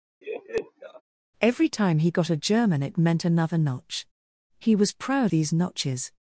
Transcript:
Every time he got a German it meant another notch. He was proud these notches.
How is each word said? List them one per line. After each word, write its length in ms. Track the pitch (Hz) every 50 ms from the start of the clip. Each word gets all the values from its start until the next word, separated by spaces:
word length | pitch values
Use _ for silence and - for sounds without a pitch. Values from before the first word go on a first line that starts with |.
| _ _ _ _ - - 440 - - - - - - - _ _ - - - - _ _ _ _ _ _ _ _
Every 280 | 208 226 247 - 320 311
time 300 | - - 208 185 160 151
he 120 | 160 175
got 200 | - 185 165 160
a 60 | 170
German 440 | 147 - - 208 226 240 208 165 139
it 160 | 139 135 -
meant 280 | - 165 165 165 160 -
another 320 | 175 170 170 165 160 175
notch. 500 | 165 151 143 123 127 _ _ - - - _ _ _ _ _ _ _ _ _ _ _
He 160 | - 233 220
was 180 | 190 208 202
proud 400 | - _ - - 269 277 254 190
these 240 | 165 160 156 151 165
notches. 580 | 165 180 - - - - 143 127 127 - - _ _ _ _